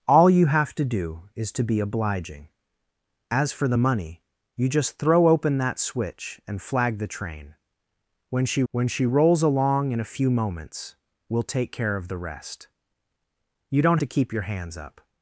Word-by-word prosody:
All 170 +3 +9
you 180 -2 +6
have 150 0 +2
to 150 - -1
do 90 -6 -5
is 110 -3 -5
to 125 - -1
be 110 -2 0
obliging. 100 -8 -4 0.8
As 140 +4 +1
for 140 - -1
the 120 -1 +1
money, 105 -11 -1 0.3
you 130 +2 0
just 150 -1 0
throw 165 +2 +5
open 155 -3 +3
that 130 -1 -2
switch - - -5
and 100 -2 -7
flag 120 -1 -1
the 105 - -4
train 75 -7 -10 0.7
when 130 0 0
she 130 +2 0
when 120 0 -1
she 125 +1 -1
rolls 155 +6 +4
along 140 -2 +2
in 115 - -2
a 115 - -4
few 130 +5 -1
moments. 105 - -4 0.3
We'll 115 +1 -1
take 125 -1 -3
care 105 -4 -2
of 95 -3 -7
the 95 - -7
rest. 85 -4 -11 1.0
You 140 +1 +2
don't 165 +1 +4
to 145 - -1
keep 130 -2 -1
your 110 -2 -2
hands 90 -5 -8
up." 75 -2 -15
120 Hz, 180 wpm, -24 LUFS, 100-140 Hz, 1.0 s, All